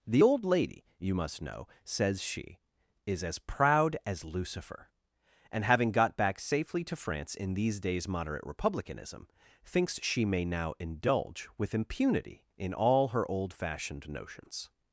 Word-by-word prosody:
"'The 115 +4 +7
old 250 -4 +8
lady, 180 -1 +1
you 95 +2 -2
must 85 -4 -2
know,' - - -9 0.2
says 100 -1 0
she, - - -5 0.5
'is - - -2
as - - -3
proud 155 +2 +4
as 95 -6 -4
Lucifer; 90 +3 -7 0.6
and 110 -1 -2
having 120 0 +6
got 115 0 +4
back 95 -2 +2
safely 160 +4 -1
to 170 - -5
France 75 - -5
in 95 -1 -4
these 105 0 0
days 90 -2 -2
moderate 85 -5 -4
republicanism, - - -4 0.4
thinks 180 -1 +1
she 120 -3 +2
may 95 -3 +1
now 85 -2 -2
indulge 80 -3 -1
with 105 +1 -3
impunity 245 - 0
in 95 -1 -5
all 130 +7 +5
her 115 -1 0
old 95 -1 -3
fashioned 75 -2 -6
notions. 75 - -10
100 Hz, 155 wpm, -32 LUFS, 90-130 Hz, 0.6 s, old